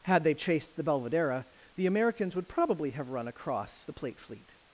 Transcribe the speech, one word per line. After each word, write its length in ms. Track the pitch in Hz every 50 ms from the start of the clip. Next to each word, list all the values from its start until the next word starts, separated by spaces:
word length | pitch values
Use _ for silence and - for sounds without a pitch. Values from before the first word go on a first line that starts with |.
Had 220 | - 190 190 170 151
they 100 | 160 147
chased 440 | - - 185 165 151 - - -
the 60 | - 147
Belvidera 600 | 156 147 139 120 120 151 165 165 139 127 131 123 - - - - - -
the 100 | - 185
Americans 500 | 185 190 214 226 233 220 - 202 180 180
would 120 | 180 175
probably 440 | - - 339 339 311 208 156 156 139
have 180 | 113 151 135 123
run 180 | 131 123 117
across 580 | 120 - - - 156 131 101 208 - - - -
the 100 | - 143
plate 260 | - - 127 107 -
fleet. 400 | - - 110 - - - - - - -